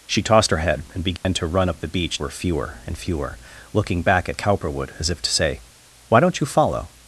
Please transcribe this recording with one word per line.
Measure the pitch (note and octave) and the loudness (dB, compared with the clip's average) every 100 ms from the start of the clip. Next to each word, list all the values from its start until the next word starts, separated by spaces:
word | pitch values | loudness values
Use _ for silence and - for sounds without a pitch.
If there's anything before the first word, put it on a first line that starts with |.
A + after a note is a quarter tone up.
She | - - | -2 -2
tossed | G2 A2 - | 6 4 6
her | E2+ | 0
head | E2 C#2+ C#2+ | 0 -2 -4
and | F#2 | -4
began | F2 F2 F#2+ | -4 -2 -2
to | F2+ E2+ | -2 0
run | F#2 F#2 | 2 0
up | D#2+ | -2
the | D#2 | -4
beach | F#2 E2 - | -4 -4 -4
were | C#2+ | -6
fewer | - F2+ D2+ A#1 - - | -4 -2 -2 -4 -10 -10
and | D#2+ | -8
fewer, | - D#2+ B1+ B1 - - - | -4 -4 -4 -8 -18 -20 -2
looking | G#2+ G2 F2 | -2 0 0
back | E2+ F#2 E2 | 4 2 2
at | C#2+ | -4
Cowperwood | G#2 G2+ E2 C#2 C2+ - | 0 0 -2 -6 -8 -6
as | E2 | -4
if | D#2+ | -4
to | - | -2
say, | - D#2+ C2+ - - - - - | 0 0 -2 -12 -20 -20 -20 2
"Why | A#2 | 4
don't | F3+ - | 4 0
you | C#3+ | 0
follow?" | - C3 B1 - - | 2 2 0 -8 -16